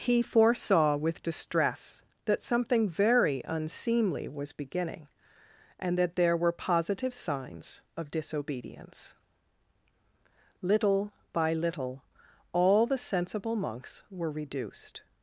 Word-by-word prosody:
He 240 Hz, -1 st, +3 dB
foresaw 210 Hz, -11 st, +5 dB
with 160 Hz, +3 st, -2 dB
distress 165 Hz, -1 st, -1 dB, 0.2 s
that -, -, +2 dB
something 240 Hz, -3 st, +2 dB
very 200 Hz, -, +3 dB
unseemly 175 Hz, +5 st, -1 dB
was 145 Hz, +1 st, -7 dB
beginning 155 Hz, +2 st, -5 dB, 0.7 s
and 180 Hz, -1 st, -1 dB
that 180 Hz, -1 st, +1 dB
there 175 Hz, -1 st, +4 dB
were 170 Hz, 0 st, +2 dB
positive 185 Hz, +9 st, -1 dB
signs 135 Hz, -, -6 dB
of 165 Hz, -3 st, -7 dB
disobedience. 150 Hz, -5 st, -6 dB, 1.5 s
Little 200 Hz, +1 st, +2 dB, 0.2 s
by 160 Hz, -1 st, +2 dB
little, 155 Hz, -6 st, -3 dB, 0.5 s
all 195 Hz, +6 st, +5 dB
the 270 Hz, +1 st, +1 dB
sensible 210 Hz, +1 st, -2 dB
monks 125 Hz, -, -5 dB
were 170 Hz, -5 st, -4 dB
reduced 145 Hz, -3 st, -7 dB
170 Hz, 105 wpm, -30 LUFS, 150-210 Hz, 1.5 s, foresaw